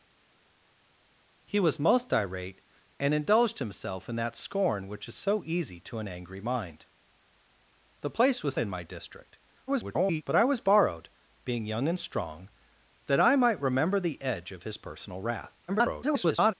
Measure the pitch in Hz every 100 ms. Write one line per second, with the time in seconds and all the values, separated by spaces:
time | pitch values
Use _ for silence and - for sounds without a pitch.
0 | _ _ _ _ _ _ _ _ _ _
1 | _ _ _ _ _ 208 175 139 156 247
2 | - 123 98 92 92 - _ _ _ _
3 | 139 151 147 220 240 - 113 - 107 95
4 | - 117 117 - - 196 180 104 98 104
5 | - - - 208 139 175 131 87 - 113
6 | 107 90 87 98 107 127 90 80 - _
7 | _ _ _ _ _ _ _ _ _ _
8 | 143 - 262 247 147 147 107 92 87 87
9 | - - - - _ _ - 269 196 -
10 | 190 160 - 160 262 262 - 208 131 82
11 | - _ _ _ - 120 107 110 143 175
12 | - 113 82 78 95 _ _ _ _ _
13 | - 139 202 277 240 165 139 127 170 196
14 | 175 160 135 98 85 90 110 - - 78
15 | - 92 107 110 - - - 202 214 76
16 | 277 294 262 - 208